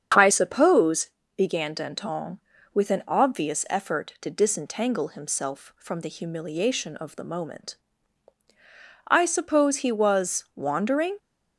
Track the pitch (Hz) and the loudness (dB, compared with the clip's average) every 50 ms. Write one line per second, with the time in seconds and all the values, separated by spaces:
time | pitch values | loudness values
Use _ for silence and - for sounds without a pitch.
0 | _ _ - - 202 202 202 - 185 - - 240 294 359 370 254 165 160 160 - | _ _ 6 6 8 6 6 4 0 0 4 4 6 6 6 6 4 4 0 -2
1 | - _ _ _ _ _ _ - 190 175 - 165 156 151 156 156 156 151 - - | -6 _ _ _ _ _ _ -2 -2 0 0 -4 -4 -6 -6 -8 -8 -8 -8 -8
2 | - 165 156 156 160 165 180 - _ _ _ _ _ _ _ 202 202 - 196 196 | -8 -6 -6 -6 -8 -8 -12 -14 _ _ _ _ _ _ _ 0 0 2 -2 -2
3 | - - 160 196 262 269 254 - 156 151 156 - - - - 202 - - 165 147 | -2 -2 2 2 2 2 2 -2 -4 -2 -2 -4 -4 -4 -4 -6 -4 -4 -4 -4
4 | - - - _ - 156 160 - 202 208 - 170 151 - - - 226 254 240 180 | -4 -8 -16 _ -12 -10 0 0 0 0 0 -6 -8 -10 -6 -4 -2 -2 0 -2
5 | 147 156 - 147 147 147 - - 139 135 139 - - - _ _ - - 170 170 | -4 -6 -8 -12 -8 -6 -6 -4 -4 -6 -8 -8 -16 -20 _ _ -10 -8 -8 -6
6 | 160 156 - - 175 170 165 165 160 175 156 165 190 247 254 - - 170 151 - | -6 -8 -10 -8 -8 -8 -8 -8 -8 -6 -4 -2 0 0 0 -2 -6 -8 -10 -10
7 | 160 151 - - - 147 165 175 170 143 - - _ - - _ _ _ _ _ | -12 -12 -10 -12 -10 -8 -6 -6 -6 -8 -10 -14 _ -16 -18 _ _ _ _ _
8 | _ _ _ _ _ _ _ _ _ _ _ _ _ _ - - - - - _ | _ _ _ _ _ _ _ _ _ _ _ _ _ _ -20 -20 -20 -20 -20 _
9 | _ - - 320 349 339 - 359 330 - 302 294 294 285 277 277 - 247 226 208 | _ 2 4 4 4 2 0 -4 -2 2 4 4 4 4 2 0 -2 -2 2 2
10 | 214 208 196 190 185 180 - - - _ _ - 135 139 143 160 202 220 269 294 | 4 4 4 2 0 -2 -6 -8 -8 _ _ -6 -4 -2 -2 0 0 0 0 0
11 | 320 359 403 403 _ _ _ _ _ _ _ | 0 -2 -4 -10 _ _ _ _ _ _ _